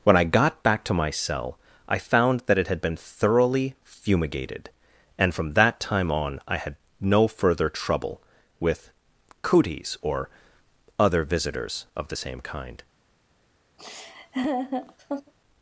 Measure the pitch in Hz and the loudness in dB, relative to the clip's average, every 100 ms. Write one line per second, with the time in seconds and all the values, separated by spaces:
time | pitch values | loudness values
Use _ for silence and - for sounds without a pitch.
0 | - 90 85 80 151 - 113 107 - 90 | 6 4 4 2 2 2 0 0 0 0
1 | 76 - - 71 62 - _ _ - 98 | 0 -4 -6 -6 -6 -12 _ _ -4 -4
2 | - 120 123 127 - 95 90 87 85 82 | 2 2 4 0 2 0 2 -2 -2 -6
3 | - - 107 120 123 135 131 - _ - | -10 -2 2 4 4 0 -4 -8 _ -8
4 | - 92 78 69 65 64 - _ _ _ | 0 0 0 -4 -8 -12 -16 _ _ _
5 | _ - 92 85 80 78 113 - - 101 | _ -2 -2 0 -2 2 2 0 -4 -2
6 | 90 76 73 69 - 92 - 71 _ _ | 0 -2 -4 -8 -8 -8 -8 -12 _ _
7 | 98 104 110 - 92 82 78 - - 76 | 2 4 2 2 0 2 -2 -2 -4 -2
8 | 57 - _ _ _ _ 82 78 - _ | -4 -10 _ _ _ _ -2 -2 -10 _
9 | _ _ _ - - 175 117 69 - - | _ _ _ -10 2 4 4 -4 -12 -6
10 | 76 69 - - _ _ _ _ _ - | -4 -4 -6 -14 _ _ _ _ _ 2
11 | 101 85 76 85 76 64 53 - - - | 4 4 0 -2 -2 -6 -8 -10 -10 -12
12 | 78 71 67 64 - 73 64 60 _ _ | -8 -10 -10 -12 -10 -12 -12 -16 _ _
13 | _ _ _ _ _ _ _ _ - - | _ _ _ _ _ _ _ _ -20 -18
14 | - - - 262 262 254 262 262 - _ | -20 -20 -10 -4 -2 -2 -2 -6 -8 _
15 | _ 277 _ _ _ _ | _ -10 _ _ _ _